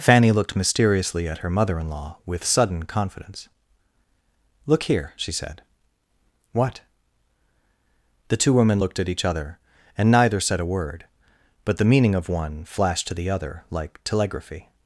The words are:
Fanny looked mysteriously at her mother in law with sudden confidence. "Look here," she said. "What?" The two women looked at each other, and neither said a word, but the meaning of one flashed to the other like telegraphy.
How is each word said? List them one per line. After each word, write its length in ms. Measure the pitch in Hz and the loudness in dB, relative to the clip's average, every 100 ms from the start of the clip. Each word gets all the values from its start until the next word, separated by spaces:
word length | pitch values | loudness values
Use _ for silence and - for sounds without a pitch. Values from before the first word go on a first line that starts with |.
Fanny 300 | - 120 113 | 6 6 6
looked 240 | 107 101 | 4 0
mysteriously 720 | 98 92 - 110 98 92 85 85 | -2 -2 2 2 2 0 -4 -4
at 100 | 78 | -6
her 100 | 90 | -2
mother 300 | 92 107 82 | 0 0 -2
in 80 | 80 | -6
law 300 | 73 73 - | -8 -12 -14
with 180 | - 87 | -8 -6
sudden 400 | - - 113 85 | 0 2 2 -2
confidence. 680 | 82 107 98 - - 95 - _ _ _ _ _ _ _ _ _ _ _ - | -4 -4 -4 -8 -18 -20 -20 _ _ _ _ _ _ _ _ _ _ _ 0
"Look 180 | 156 | 0
here," 280 | - 107 78 - | 2 -2 -2 -10
she 160 | - | -8
said. 280 | - - 78 _ _ _ _ _ _ _ _ _ | -8 -10 -14 _ _ _ _ _ _ _ _ _
"What?" 260 | 113 127 - _ _ _ _ _ _ _ _ _ _ _ _ _ _ _ | -2 -2 -4 _ _ _ _ _ _ _ _ _ _ _ _ _ _ _
The 80 | 113 | 0
two 160 | - | 4
women 260 | 127 110 101 | 4 4 2
looked 220 | 95 - | 0 -2
at 100 | 90 | -4
each 160 | 87 | -2
other, 340 | 92 80 73 - _ _ _ - | -2 -4 -8 -14 _ _ _ 0
and 140 | 107 | 4
neither 280 | 120 120 101 | 6 6 2
said 220 | - 92 | -2 -2
a 100 | 85 | -2
word, 360 | 92 76 80 - _ _ _ _ _ | -4 -6 -10 -20 _ _ _ _ _
but 140 | - 95 | -6 2
the 120 | 107 | 4
meaning 240 | 135 117 | 6 4
of 140 | 95 85 | 2 -2
one 340 | 87 78 76 | -4 -4 -8
flashed 420 | 85 - 95 85 - | -10 -2 0 0 -6
to 80 | |
the 160 | 82 90 | -6 -4
other 340 | 95 71 85 _ | -4 -6 -12 _
like 280 | 85 78 - | -8 -8 -10
telegraphy. 640 | - 107 101 - - 78 _ _ | -4 -2 -2 -4 -12 -18 _ _